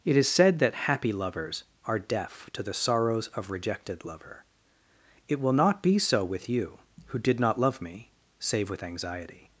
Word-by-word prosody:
It 150 Hz, -6 st, +4 dB
is 140 Hz, -1 st, +6 dB
said 175 Hz, +4 st, +6 dB
that 130 Hz, -5 st, +4 dB
happy 130 Hz, -5 st, 0 dB
lovers 95 Hz, -3 st, -5 dB, 0.2 s
are -, -, -1 dB
deaf -, -, -6 dB
to -, -, -6 dB
the -, -, -7 dB
sorrows 115 Hz, -2 st, +1 dB
of 105 Hz, -5 st, -7 dB
rejected 95 Hz, -2 st, -6 dB
lover. -, -, -14 dB, 0.8 s
It 145 Hz, -1 st, -1 dB
will 130 Hz, -1 st, +2 dB
not 200 Hz, +8 st, +4 dB
be 190 Hz, +3 st, +4 dB
so 195 Hz, -, +3 dB
with 95 Hz, +4 st, -6 dB
you, 120 Hz, 0 st, -3 dB, 0.3 s
who -, -, -5 dB
did 125 Hz, -1 st, +2 dB
not 120 Hz, 0 st, +2 dB
love 130 Hz, +1 st, +1 dB
me, 95 Hz, +8 st, -13 dB, 0.3 s
save 105 Hz, -4 st, -1 dB
with 95 Hz, -1 st, -7 dB
anxiety. 85 Hz, 0 st, -9 dB
120 Hz, 180 wpm, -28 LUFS, 95-140 Hz, 0.8 s, is